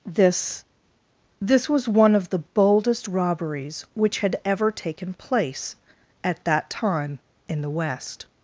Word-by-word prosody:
This 185 -1 +2 0.7
this 260 +7 +3
was 285 -4 +1
one 215 -1 +7
of 190 -4 0
the 185 - 0
boldest 210 +7 +3
robberies 165 -6 -3
which 215 -1 +1
had 200 -3 0
ever 215 +2 +2
taken 180 0 -7
place 185 - -3 0.5
at 180 -3 -2
that 155 -2 +1
time 145 - -2 0.3
in 155 -2 -3
the 145 0 -5
West. 155 -4 -5
185 Hz, 135 wpm, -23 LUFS, 160-215 Hz, 0.7 s, one